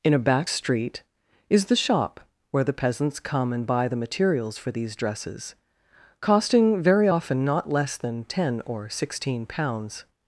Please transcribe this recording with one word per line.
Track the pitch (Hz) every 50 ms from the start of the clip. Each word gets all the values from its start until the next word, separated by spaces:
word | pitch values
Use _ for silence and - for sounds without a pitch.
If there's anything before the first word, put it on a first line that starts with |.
| -
In | 160 151
a | 135
back | 113 131 127 131 170
street | - - - - - 127 113 117 127 - - _ _ _ _ _ _ _ _ _ _
is | - 208 196
the | - 247
shop | 233 - - 240 160 107 - _ - - _ _ _ _ _
where | - 139 135
the | 147 139
peasants | - - 123 120 - 147 151 143 -
come | - - 147 135 127 123
and | 120 120 120
buy | 110 127 123 123
the | 123 123
materials | 120 117 - - - 190 190 170 127 113 110 107 -
for | - 127
these | 117 117 117 113 104
dresses, | - 117 107 107 - - - 107 - - - - _ _ _ _ _ _ _ _ _ - _ _ _
costing | - - 208 214 - - - 233 226 220 220 185 156
very | 180 190 208 214
often | 196 170 170 - - 135 131 135
not | 143 143 170 - -
less | 147 143 143 135 -
than | - - 120 117 117 113
ten | - - 190 180 139 120 113 -
or | - 117 107 104 107
sixteen | - - 156 - - - - 139 127 117 113
pounds. | - - - 156 135 117 110 107 104 - - - _ _ _ _